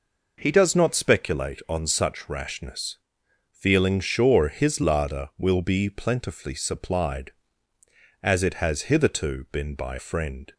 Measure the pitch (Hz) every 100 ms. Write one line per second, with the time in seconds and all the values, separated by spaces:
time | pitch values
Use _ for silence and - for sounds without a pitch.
0 | _ _ _ _ 147 190 180 175 165 -
1 | - 110 - 76 69 - - 82 80 -
2 | 80 - - 71 65 - - - - -
3 | _ _ _ _ _ _ 98 95 95 95
4 | - - 127 110 73 - 151 - 80 76
5 | 73 69 69 - 92 92 87 95 101 -
6 | - 123 - - 73 65 - 71 - 90
7 | 80 67 65 _ _ _ _ _ _ _
8 | _ _ 101 92 92 - 85 76 - 147
9 | - - 76 67 67 76 73 69 65 65
10 | - 85 78 65 69